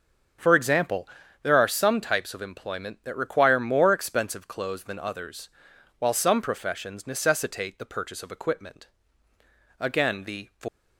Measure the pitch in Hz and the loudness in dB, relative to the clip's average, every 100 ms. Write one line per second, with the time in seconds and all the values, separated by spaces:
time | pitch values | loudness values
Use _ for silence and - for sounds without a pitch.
0 | _ _ _ _ 170 165 127 151 175 95 | _ _ _ _ 4 6 6 2 2 -4
1 | - - - _ 143 143 113 - 202 226 | -6 -20 -20 _ 4 4 4 4 2 2
2 | - 101 - 95 98 92 104 92 101 110 | 0 -2 -2 -12 -12 -12 -10 -8 -10 -12
3 | 127 127 131 151 135 131 117 131 185 190 | -12 -8 -2 4 6 4 2 4 4 4
4 | - 120 107 101 - - 95 95 - 98 | 0 -4 -4 -8 -10 -8 -6 -6 -8 -8
5 | 98 95 85 - - _ - - _ _ | -6 -8 -12 -14 -18 _ -20 -20 _ _
6 | 120 117 170 226 170 107 98 87 98 101 | -2 2 2 2 0 -4 -6 -6 -10 -12
7 | - 127 156 156 135 - 98 _ 127 - | -10 0 2 2 -2 -6 -8 _ -10 -8
8 | 92 - 90 95 - - 95 - - _ | -8 -10 -12 -6 -4 -4 -8 -18 -20 _
9 | _ _ _ _ _ _ _ _ 127 147 | _ _ _ _ _ _ _ _ -2 0
10 | 139 101 98 101 101 _ 120 _ _ | 0 0 -8 -12 -12 _ -14 _ _